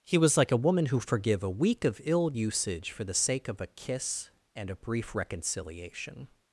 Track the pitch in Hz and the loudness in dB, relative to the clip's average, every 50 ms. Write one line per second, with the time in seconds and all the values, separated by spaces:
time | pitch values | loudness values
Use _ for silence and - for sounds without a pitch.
0 | _ - - 170 160 151 - 156 135 - 131 117 123 160 185 180 160 127 139 123 | _ 2 4 6 6 6 6 6 6 6 4 4 4 4 4 4 2 2 0 0
1 | - - 131 110 101 113 107 92 101 95 92 104 156 220 240 _ - 135 107 - | 0 0 -2 0 2 2 0 2 0 -4 -2 2 2 2 2 _ 0 -2 -2 -2
2 | - 151 165 175 170 160 139 113 110 110 - - - 104 90 82 95 - - - | -2 0 2 2 2 0 0 0 -2 0 0 -2 -2 -2 -4 -4 -6 -10 -8 -8
3 | 110 92 95 - - - 131 135 _ - 107 - - - _ - - - 127 131 | -8 -4 -2 0 0 0 0 -2 _ -6 -6 -6 -8 -10 _ -12 -6 -6 -6 -4
4 | - - - - - - _ _ _ _ _ 117 101 95 95 - - 117 117 117 | -4 -6 -6 -8 -10 -12 _ _ _ _ _ -10 -8 -8 -8 -8 -4 -2 -2 -2
5 | 107 - - 107 90 _ - 85 - - - - 80 80 82 85 87 85 - - | -2 -2 -4 -4 -4 _ -6 -6 -6 -6 -6 -6 -8 -8 -10 -12 -12 -12 -10 -12
6 | - - - - 135 - _ _ _ _ | -12 -12 -12 -14 -16 -16 _ _ _ _